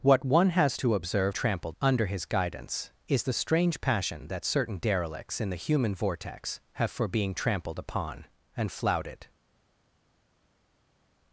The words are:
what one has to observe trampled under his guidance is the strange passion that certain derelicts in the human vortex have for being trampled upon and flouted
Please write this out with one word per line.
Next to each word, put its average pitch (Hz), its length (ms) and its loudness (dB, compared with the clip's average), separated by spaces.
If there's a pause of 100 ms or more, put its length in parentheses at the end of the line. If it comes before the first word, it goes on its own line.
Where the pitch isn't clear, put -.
what 131 220 6
one 165 240 6
has 165 300 2
to 117 160 2
observe 95 420 0
trampled 95 500 -2
under 127 260 2
his 95 200 -4
guidance - 640 -4 (140)
is 131 160 2
the 131 100 -2
strange 170 480 0
passion 90 460 -2
that 90 180 -6
certain 117 340 -2
derelicts 87 640 -2
in 101 100 0
the 87 120 -4
human 127 320 2
vortex - 680 -4 (120)
have 117 180 0
for - 160 -2
being 98 260 0
trampled 90 460 -2
upon 78 480 -6 (300)
and 110 160 -2
flouted 85 560 -2 (2000)